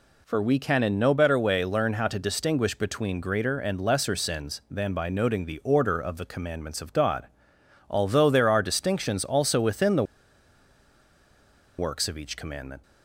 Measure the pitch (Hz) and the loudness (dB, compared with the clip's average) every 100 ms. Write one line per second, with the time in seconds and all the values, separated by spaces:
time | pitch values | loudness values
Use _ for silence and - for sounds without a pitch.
0 | _ _ _ 110 107 135 - 135 110 101 | _ _ _ 0 2 2 2 2 4 4
1 | 120 143 151 135 110 92 92 107 113 110 | 4 4 4 4 4 2 2 0 0 0
2 | 110 104 101 - 160 151 147 - 107 - | -2 -2 -4 -2 -2 0 0 -2 -6 -4
3 | 107 90 90 101 117 139 101 95 98 139 | -4 -4 -2 -2 -2 -2 -4 -2 0 0
4 | - 92 - 80 73 - _ 92 101 87 | 0 -2 -4 -6 -8 -12 _ -6 -4 -2
5 | 85 95 120 107 82 80 127 147 113 85 | -2 0 0 0 -4 -6 0 2 2 0
6 | 90 80 - - 85 80 76 76 78 - | -4 -8 -10 -8 -6 -8 -8 -10 -4 0
7 | 131 67 - _ _ _ _ _ _ 101 | 0 0 -8 _ _ _ _ _ _ -2
8 | 98 131 151 131 113 110 104 - 185 190 | 2 4 6 6 4 4 2 -2 -2 -2
9 | - 98 - 135 143 131 113 101 202 180 | -2 -4 0 0 2 2 0 2 2 2
10 | 104 _ _ _ _ _ _ _ _ _ | 0 _ _ _ _ _ _ _ _ _
11 | _ _ _ _ _ _ _ - 85 71 | _ _ _ _ _ _ _ -4 -4 -2
12 | - 78 76 - 82 71 67 65 _ _ | -6 -6 -10 -10 -8 -8 -10 -14 _ _